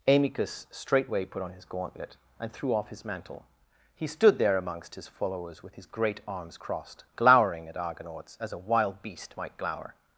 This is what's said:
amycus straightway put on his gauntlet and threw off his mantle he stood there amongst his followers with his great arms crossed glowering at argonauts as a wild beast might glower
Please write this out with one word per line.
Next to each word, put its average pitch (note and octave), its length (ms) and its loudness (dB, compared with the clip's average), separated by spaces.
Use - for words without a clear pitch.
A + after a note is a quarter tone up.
amycus C3+ 640 2
straightway B2+ 540 0
put - 160 -8
on F#2 120 -8
his F#2 120 -18
gauntlet - 520 -8
and A2+ 120 -8
threw C3 220 -2
off G#2+ 160 -2
his - 160 -14
mantle F#2+ 400 -10
he D#3+ 120 -6
stood G#3 300 6
there G#2 200 4
amongst F2 380 -6
his F2+ 120 -14
followers F2+ 540 -6
with - 140 -18
his F#2+ 100 -16
great A2 420 -2
arms F2+ 300 -10
crossed - 480 -8
glowering G#2+ 520 6
at E2 80 -14
argonauts E2+ 640 -8
as A2 140 -6
a F#2+ 40 -8
wild G2 440 0
beast - 340 -12
might F2+ 220 -8
glower E2 380 -6